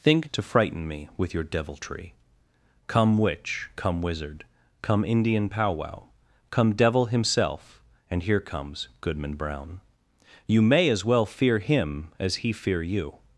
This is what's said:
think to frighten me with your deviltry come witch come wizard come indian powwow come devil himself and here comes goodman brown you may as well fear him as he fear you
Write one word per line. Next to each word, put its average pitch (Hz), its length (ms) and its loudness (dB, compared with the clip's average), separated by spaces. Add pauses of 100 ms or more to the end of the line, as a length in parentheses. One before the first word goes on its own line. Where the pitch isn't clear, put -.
think 156 300 2
to - 100 -6
frighten 85 460 0
me 76 280 -10
with 90 160 -2
your 82 120 -2
deviltry 78 720 -8 (720)
come 110 300 4
witch - 580 -2
come 85 260 -2
wizard 78 420 -6 (380)
come 104 220 0
indian 110 440 2
powwow 98 600 -4 (420)
come 113 240 4
devil 120 320 4
himself 110 760 -2 (300)
and 90 140 -2
here 101 160 2
comes 71 480 -10 (120)
goodman 76 360 -4
brown 76 440 -8 (680)
you 110 120 4
may 143 280 6
as 101 160 0
well 117 200 4
fear 117 360 0
him 82 480 -2 (100)
as 95 180 -2
he 117 160 -4
fear 92 300 -2
you 85 360 -6 (200)